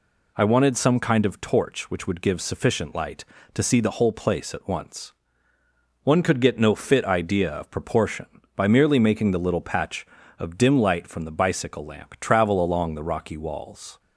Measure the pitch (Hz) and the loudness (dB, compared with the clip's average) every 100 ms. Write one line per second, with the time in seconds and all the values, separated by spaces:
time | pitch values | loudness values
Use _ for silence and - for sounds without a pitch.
0 | _ _ _ - 104 120 135 120 127 123 | _ _ _ 0 2 4 4 2 2 2
1 | - 113 104 - - 120 85 - - - | 2 2 2 -2 0 0 0 -10 -10 -8
2 | - 87 101 90 - - 131 - 76 82 | -6 -2 -2 -2 -6 -2 -2 -2 -6 -6
3 | 76 - - - - - - 123 107 - | -8 -10 -20 -20 -10 -4 2 2 0 0
4 | 117 - - 90 - - - 85 73 - | 0 2 -2 -2 -6 -12 -8 -8 -8 -16
5 | - _ _ _ _ _ _ _ _ _ | -18 _ _ _ _ _ _ _ _ _
6 | - 160 165 135 127 113 110 101 - 135 | 0 2 2 4 2 4 2 2 2 0
7 | 98 90 85 101 87 73 - - - 117 | 2 -2 0 0 0 -4 -8 -10 -2 0
8 | 82 - - _ _ - 98 120 147 139 | 0 -4 -16 _ _ -2 2 4 4 4
9 | 110 107 107 90 90 85 - 92 78 - | 2 2 0 0 -2 -2 -2 -4 -4 -10
10 | - - - _ 85 85 123 143 101 87 | -14 -20 -20 _ -12 0 2 4 2 0
11 | - - 78 78 92 90 - - 76 73 | -4 -10 -10 -2 -2 -2 -8 -10 -14 -16
12 | - - - 113 110 98 87 87 85 76 | -18 -16 0 2 4 2 2 0 -2 -4
13 | 80 78 - 80 78 73 - 98 - - | -6 -6 -8 -10 -10 -10 -14 -18 -20 -20
14 | _ | _